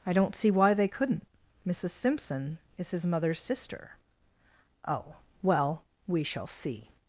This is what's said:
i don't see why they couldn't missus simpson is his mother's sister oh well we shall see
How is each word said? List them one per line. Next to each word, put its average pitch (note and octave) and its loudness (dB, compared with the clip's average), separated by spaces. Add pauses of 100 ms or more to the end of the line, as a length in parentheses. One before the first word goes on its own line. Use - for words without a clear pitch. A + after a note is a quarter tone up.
i F3+ 0
don't F#3+ 4
see - 4
why G3 6
they G3+ 4
couldn't - -2 (380)
missus F3+ -2
simpson D#3 -2 (200)
is F3+ -6
his E3+ -4
mother's E3 0
sister - -8 (880)
oh D3 -6 (260)
well D#3 2 (220)
we E3 0
shall - -4
see - -8 (200)